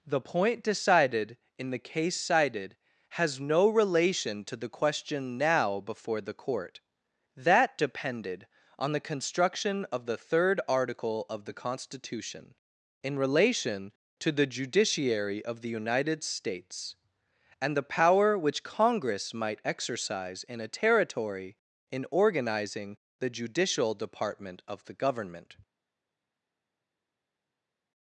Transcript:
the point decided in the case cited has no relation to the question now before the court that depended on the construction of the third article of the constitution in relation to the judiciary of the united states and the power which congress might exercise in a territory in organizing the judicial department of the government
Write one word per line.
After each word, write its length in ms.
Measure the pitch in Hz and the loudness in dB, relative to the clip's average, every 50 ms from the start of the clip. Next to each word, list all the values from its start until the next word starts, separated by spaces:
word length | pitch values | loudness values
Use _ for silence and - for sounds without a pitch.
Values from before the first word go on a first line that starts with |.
| _ | _
the 160 | 147 143 135 | -2 -2 -2
point 440 | - - - 175 190 226 240 240 | -2 -2 0 2 2 2 0 0
decided 720 | - 220 202 - - 208 185 170 143 127 117 110 107 107 120 _ _ _ _ - | -2 -2 -2 0 4 6 6 6 6 4 2 -2 -2 -2 -8 _ _ _ _ -8
in 120 | 131 131 | -6 -4
the 80 | 127 120 | -4 -6
case 360 | _ - - 160 160 180 175 | _ -6 -4 -2 -2 -2 -2
cited 640 | - - - 175 160 151 135 113 104 95 95 - _ _ _ _ _ _ _ | -4 -2 2 4 4 4 2 0 -6 -8 -8 -12 _ _ _ _ _ _ _
has 300 | - - 170 151 135 131 | -2 0 0 0 0 -4
no 280 | 139 143 151 170 196 220 | -2 2 4 6 6 6
relation 760 | 214 220 214 196 175 165 170 190 175 - - 123 104 104 101 | 6 4 2 4 4 4 4 4 2 0 -4 -4 -4 -6 -6
to 120 | - 127 | -10 -8
the 120 | 113 123 113 | -8 -8 -10
question 680 | - - 151 151 147 - - - 147 139 135 127 123 | -4 0 0 0 0 -2 -6 -4 -4 -4 -4 -6 -2
now 440 | 123 143 160 170 156 120 101 101 101 | 0 2 4 4 4 4 2 0 -4
before 400 | 98 113 107 - - 117 110 107 | -6 -8 -10 -8 -4 -2 -2 -2
the 140 | 101 107 104 | -2 -6 -10
court 460 | - - - 127 104 87 - _ - _ _ _ _ _ _ _ _ _ _ _ | -6 -4 -2 -2 -2 -4 -8 _ -20 _ _ _ _ _ _ _ _ _ _ _
that 420 | 135 127 160 185 226 254 - - | 0 4 6 6 6 6 2 2
depended 720 | - 151 131 _ - - 139 120 117 98 95 90 90 - _ _ _ _ _ _ - | -2 -2 -2 _ -6 -6 -6 -6 -4 -6 -6 -8 -8 -12 _ _ _ _ _ _ -4
on 140 | 127 147 | -2 -2
the 80 | 151 143 | -2 -2
construction 840 | - - 156 135 - - - 180 175 185 180 - - 208 196 196 196 | -4 -4 -6 -6 -6 -4 2 2 2 2 2 -2 -2 -2 -2 -2 -4
of 200 | - - 123 120 | -4 -6 -6 -4
the 100 | 117 113 | -4 -6
third 440 | - - - 160 165 175 190 196 180 - - | -6 -4 0 2 2 4 4 2 0 0 0
article 580 | 131 131 127 123 117 - - 113 110 110 104 - | 2 2 2 -2 -4 -4 -4 -2 -2 -4 -4 -6
of 160 | 113 107 101 | -8 -8 -8
the 80 | 110 | -12
constitution 1000 | 104 - - 123 127 127 - _ - 131 - - 127 110 98 - - 82 - 90 - _ _ _ _ _ _ _ _ _ | -14 -6 -6 -6 -6 -6 -8 _ -14 -14 -10 -8 -8 -6 -6 -8 -12 -14 -16 -20 -20 _ _ _ _ _ _ _ _ _
in 160 | - 135 143 139 | -6 -4 0 0
relation 760 | 135 135 139 156 196 247 233 - - 120 104 98 98 98 _ _ _ _ _ _ | 0 4 6 6 6 6 4 0 -2 -2 -4 -4 -8 -12 _ _ _ _ _ _
to 100 | - 165 | -2 0
the 160 | 151 143 143 | 4 4 2
judiciary 1000 | 135 120 123 135 127 - 185 220 - - 160 143 123 113 104 104 101 101 107 104 | 2 0 -8 -8 2 4 4 4 4 2 0 2 2 2 2 0 -2 -4 -4 -4
of 180 | 117 120 113 | -6 -8 -6
the 60 | 117 117 | -6 -6
united 540 | 113 110 107 113 117 131 143 156 156 151 | -6 -4 -2 0 0 0 2 0 -2 -4
states 720 | - - - - - 117 95 87 - _ - - - - - _ _ _ _ _ _ _ _ _ _ _ _ _ | -4 -8 -8 -4 -4 -6 -6 -6 -10 _ -14 -12 -12 -12 -14 _ _ _ _ _ _ _ _ _ _ _ _ _
and 160 | 131 147 147 | -2 0 0
the 60 | 143 | -2
power 560 | 131 - - - 165 170 185 196 208 214 214 196 | -2 -2 2 6 6 8 8 6 6 4 2 2
which 240 | 156 147 143 - | 0 0 0 0
congress 720 | _ - - - 214 240 240 208 143 120 101 98 - - - | _ -8 2 4 4 4 4 2 0 -2 -2 -2 -6 -8 -6
might 260 | 113 110 107 110 - - | -4 -4 -4 -4 -4 -4
exercise 800 | 135 170 - - - 127 - - - 107 95 92 92 95 - - | -6 -4 -4 -6 -6 -4 -6 -4 -4 -4 -4 -6 -8 -10 -12 -12
in 160 | - 120 117 | -12 -10 -10
a 80 | 110 110 | -10 -10
territory 880 | - - - 220 233 220 175 - - 127 110 107 98 95 95 92 - _ _ _ _ _ _ _ | -6 0 2 4 4 4 2 0 -2 -4 -4 -4 -6 -8 -10 -12 -16 _ _ _ _ _ _ _
in 160 | 131 131 131 - | -8 -8 -8 -2
organizing 840 | - 175 202 220 180 143 123 117 107 107 104 101 - 110 101 101 101 _ _ _ _ _ | 2 4 4 4 2 0 -2 0 -2 -2 -4 -4 -8 -10 -10 -10 -14 _ _ _ _ _
the 120 | 131 127 | -6 -6
judicial 640 | 117 117 120 113 110 165 185 185 - - 123 110 107 | -4 -6 -8 -4 0 0 0 0 2 0 0 0 0
department 680 | 101 110 92 - - 113 104 92 _ 98 95 90 - _ - | -4 -6 -10 -6 -4 -4 -4 -4 _ -12 -14 -14 -14 _ -12
of 160 | 104 - _ | -12 -12 _
the 100 | - 98 | -18 -8
government 640 | - 131 139 131 120 104 90 85 85 - _ - - _ _ _ _ _ _ _ _ _ _ _ _ _ _ _ _ _ _ _ _ _ _ _ _ _ _ _ _ _ _ _ _ _ _ _ _ _ _ _ _ _ _ _ _ _ _ _ _ _ | -2 -2 -2 -2 -2 -8 -10 -10 -14 -16 _ -20 -20 _ _ _ _ _ _ _ _ _ _ _ _ _ _ _ _ _ _ _ _ _ _ _ _ _ _ _ _ _ _ _ _ _ _ _ _ _ _ _ _ _ _ _ _ _ _ _ _ _